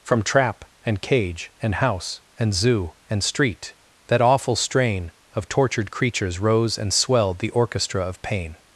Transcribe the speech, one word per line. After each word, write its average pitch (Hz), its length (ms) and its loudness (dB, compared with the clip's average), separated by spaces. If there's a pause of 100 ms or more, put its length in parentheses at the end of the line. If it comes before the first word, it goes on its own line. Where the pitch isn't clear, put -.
From 113 220 2
trap, 127 420 2 (180)
and 107 180 -2
cage, 92 500 -2 (100)
and 107 140 0
house, 107 460 -2 (180)
and 107 160 0
zoo, 98 380 0 (160)
and 104 140 -2
street, - 520 -4 (320)
that 117 140 4
awful 123 340 4
strain 104 560 -2 (220)
Of 110 140 -6
tortured 123 440 0
creatures 98 480 -2
rose 110 400 2
and 104 120 -2
swelled 104 460 2
the 110 140 -4
orchestra 113 560 -2
of 92 160 -10
pain. 85 340 -6 (180)